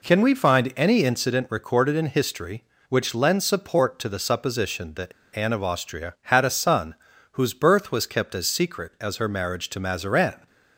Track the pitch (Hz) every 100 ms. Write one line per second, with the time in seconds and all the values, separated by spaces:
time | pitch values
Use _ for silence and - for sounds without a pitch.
0 | - 180 247 262 147 131 127 - 170 240
1 | 131 117 131 127 - 110 - 120 131 151
2 | 156 147 - - 85 104 _ _ _ 127
3 | - 117 143 196 - 196 - 165 127 -
4 | 110 98 - 117 135 117 98 - 85 78
5 | 90 - _ 104 107 113 95 87 - 80
6 | 85 - - 127 131 - - 139 80 -
7 | _ - _ - 123 - 151 196 - 117
8 | - 117 104 95 85 - 175 - 80 _
9 | 104 - 110 98 90 90 - 98 95 92
10 | 98 135 160 - _ _ _